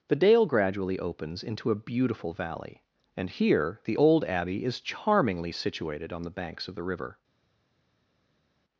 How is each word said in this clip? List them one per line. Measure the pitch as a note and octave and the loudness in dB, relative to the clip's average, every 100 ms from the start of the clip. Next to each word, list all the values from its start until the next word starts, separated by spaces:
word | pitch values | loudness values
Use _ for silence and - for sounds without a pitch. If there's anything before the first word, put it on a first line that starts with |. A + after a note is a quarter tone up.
| _ | _
The | |
dale | C#3+ F#3+ A#3 G3+ | 4 6 6 6
gradually | A#2+ F#2+ G2 F#2 F#2+ | 4 2 0 -2 -2
opens | F2+ - D#2+ F2+ | -4 -4 -8 -6
into | A#2+ G#2+ B2 | -6 -4 -2
a | G#2+ | -2
beautiful | - A#2+ B2+ A2+ E2+ | -2 0 0 0 -6
valley | F2 E2+ D#2+ - - _ _ _ | -6 -6 -6 -10 -16 _ _ _
and | - F#2+ | -6 -6
here | - A3 A2+ D2+ G#2 | 0 2 4 2 -4
the | - | -4
old | G#2+ D3+ D#3+ | 4 6 6
abbey | D#2+ F2+ F2 F#2+ | 2 -2 -2 -2
is | B2+ - | -4 -6
charmingly | - - - G#3 B2+ F2 E2+ | -10 -6 2 2 2 -2 -6
situated | - G#2 - E2 D2 E2 | -4 -6 -4 -8 -6 -8
on | E2+ | -8
the | E2+ | -8
banks | F2+ E2+ D#2 - | -8 -8 -8 -12
of | |
the | F2+ | -8
river. | F2 F2+ B1 - _ _ _ _ _ _ _ _ _ _ _ _ _ _ _ | -6 -6 -8 -12 _ _ _ _ _ _ _ _ _ _ _ _ _ _ _